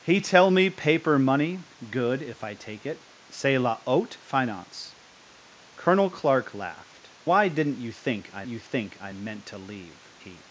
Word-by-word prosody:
"He 175 +4 +4
tell 185 0 +6
me 185 0 +5
paper 155 -4 +2
money 145 +7 +2 0.3
good 125 +2 -2
if 115 - -12
I 105 -1 -8
take 105 +1 -14
it. - - -8 0.2
C'est 135 -1 +1
la 120 -3 0
haute - - 0
finance!" 115 -10 -4 0.8
Colonel 190 +3 +3
Clark 135 - 0
laughed. - - -13 0.2
"Why 205 -2 +5
didn't 155 -4 -2
you 115 -2 -8
think 115 -4 -6
I 100 0 -11
you 120 -2 -9
think 115 -2 -6
I 100 0 -12
meant 105 +1 -11
to 100 - -13
leave?" 95 -4 -16
he. - - -20
130 Hz, 165 wpm, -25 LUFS, 105-160 Hz, 0.8 s, tell